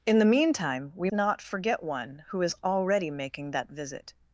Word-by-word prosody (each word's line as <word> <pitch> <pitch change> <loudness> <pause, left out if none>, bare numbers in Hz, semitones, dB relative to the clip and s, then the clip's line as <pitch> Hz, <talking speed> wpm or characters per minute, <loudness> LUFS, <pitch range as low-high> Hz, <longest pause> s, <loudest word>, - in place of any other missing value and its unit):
In 220 0 +5
the 215 - +7
meantime 215 - +3
we 185 0 -1
not 205 0 +1
forget 200 0 -2
one 140 0 -7
who 185 - -3
is 170 -1 +1
already 190 -2 +2
making 145 0 -7
that 140 - -3
visit. 145 -2 -11
180 Hz, 180 wpm, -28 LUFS, 145-205 Hz, -, the